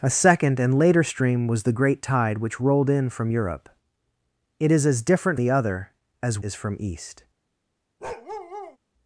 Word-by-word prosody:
A 135 - +2
second 150 -3 +4
and 130 +2 +2
later 170 +1 +5
stream 125 -3 -1
was 115 -1 -2
the 125 +3 0
great 140 +3 0
tide 120 -5 -1
which 115 +1 -6
rolled 140 +2 +2
in 135 -3 0
from 115 0 -4
Europe. 100 - -4 0.9
It 155 0 +2
is 155 -2 +3
as 125 -6 +1
different 180 -1 +1
the 120 0 -1
other 105 -8 -2 0.3
as 115 -4 -3
Is 105 -3 -8
from 105 -2 -7
East. 90 -5 -11
125 Hz, 160 wpm, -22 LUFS, 115-140 Hz, 0.9 s, later